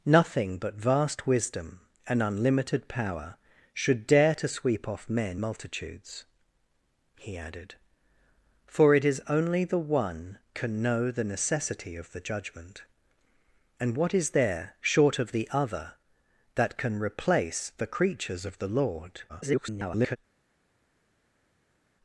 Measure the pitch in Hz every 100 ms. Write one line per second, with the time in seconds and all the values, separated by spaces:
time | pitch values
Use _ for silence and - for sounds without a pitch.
0 | 147 156 170 139 98 92 104 101 117 135
1 | 147 - - 127 - 95 82 90 _ _
2 | - 123 107 101 123 135 131 135 - 123
3 | 104 85 80 - _ _ _ - - 120
4 | 107 143 151 151 120 - 131 107 - 101
5 | - 113 104 87 107 - - - 80 87
6 | - - - _ _ _ _ _ _ _
7 | _ _ - 90 82 85 85 - _ _
8 | _ _ _ _ _ _ _ - 151 143
9 | 143 135 - 147 170 175 180 180 151 147
10 | 101 82 90 98 _ - 120 107 117 117
11 | 123 120 107 98 - 151 - 107 - 85
12 | 82 90 - 107 - - 87 98 - _
13 | _ _ _ _ _ _ _ _ 123 120
14 | 175 196 151 151 117 85 87 _ - -
15 | 147 - 117 113 110 139 135 87 78 -
16 | _ _ _ _ _ - 113 - 120 104
17 | 104 - - 170 82 - - - 110 -
18 | 190 143 - 90 90 - 98 117 131 80
19 | 90 - - - 135 131 - 104 98 101
20 | 123 123 _ _ _ _ _ _ _ _
21 | _ _ _ _ _ _ _ _ _ _